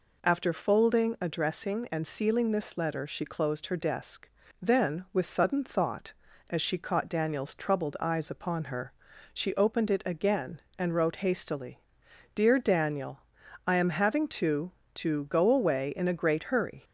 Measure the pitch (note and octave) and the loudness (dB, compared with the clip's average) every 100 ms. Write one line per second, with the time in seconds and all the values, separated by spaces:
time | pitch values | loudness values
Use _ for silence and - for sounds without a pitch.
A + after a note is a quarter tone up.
0 | _ _ F3 F3 F3+ D#3+ - G#3 A3+ A#3 | _ _ 2 2 0 -2 2 4 6 4
1 | A3+ A3+ E3+ E3+ D#3 - G3+ G#3 A#3+ D#3 | 0 -2 -4 0 -2 -2 -4 -6 -4 -4
2 | D#3+ - G#3+ A#3 A3+ G#3+ - - E3 C3+ | -4 -2 0 2 2 0 -4 -4 -4 -4
3 | D3 - D3+ - D3+ D3+ - F3 D#3+ B2+ | -8 -6 -8 -2 -2 -2 -4 -2 -2 -4
4 | - - - _ - _ F#3 B3+ D#3+ D#3 | -8 -16 -20 _ -20 _ 2 2 2 -2
5 | F#3 F#3 F3+ - F#3 C#4 C4 - D3+ G#2+ | -2 -2 -2 0 2 0 -2 0 0 -2
6 | - - _ - _ E3+ - F3 - F3 | -10 -20 _ -20 _ -4 -2 -4 0 -2
7 | - E3 D#3+ D3 C3+ - - F#3+ D3+ - | 0 -2 -2 -2 -6 -8 -2 0 0 -2
8 | E3 E3 D3+ C#3 - E3 C3+ B2+ B2+ _ | -2 -2 -4 -8 -4 -4 -4 -8 -8 _
9 | _ - - - G3+ - G#3+ A#3 G#3+ G3 | _ -20 -16 -6 -4 2 2 2 0 0
10 | F#3 E3 G3 G3 B2+ D#3+ _ - F3 E3+ | -2 0 0 0 -2 -12 _ -4 -2 2
11 | E3 - F#3+ F3+ - C#3+ B2+ - _ _ | 0 0 -2 -2 -4 -6 -6 -14 _ _
12 | _ - - - A3 C4 A#3 F3 D3+ D3 | _ -20 -12 2 4 4 4 2 2 -2
13 | C3 C3 _ _ - - - F3+ F3 D#3 | -6 -10 _ _ -20 -8 0 2 2 2
14 | G3+ D4 D4+ - E3 D3 F3 _ _ - | 2 2 -2 0 2 2 -2 _ _ -4
15 | E3 D3+ C#3+ E3 F#3+ C4+ F#3 C3+ C#3 - | -2 -2 0 4 4 4 4 0 -2 -2
16 | F3+ E3+ E3 D#3 - B3 F3 C3 _ | -2 2 2 0 0 -2 -2 -8 _